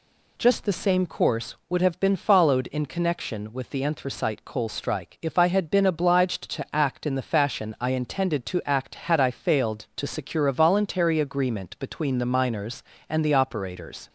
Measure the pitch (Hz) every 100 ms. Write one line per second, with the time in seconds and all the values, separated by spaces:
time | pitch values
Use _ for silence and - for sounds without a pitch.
0 | _ _ _ - 233 247 - - 202 185
1 | 180 - 165 117 - - _ 175 180 165
2 | 196 196 - 190 160 131 120 151 147 170
3 | 170 170 - 107 107 120 123 135 139 156
4 | 139 - 117 110 - 131 113 - - 101
5 | 90 - 160 - 175 190 160 196 196 160
6 | 175 180 180 - - - - 151 143 -
7 | 147 135 - 156 143 - 107 107 127 127
8 | 123 - 190 147 - 180 - 139 - -
9 | - 160 131 - - 147 113 107 - -
10 | 139 - - 165 143 127 160 202 208 185
11 | 170 160 143 139 131 107 92 - 131 -
12 | 147 127 123 127 127 110 104 - - -
13 | _ 156 151 139 131 110 95 87 80 -
14 | -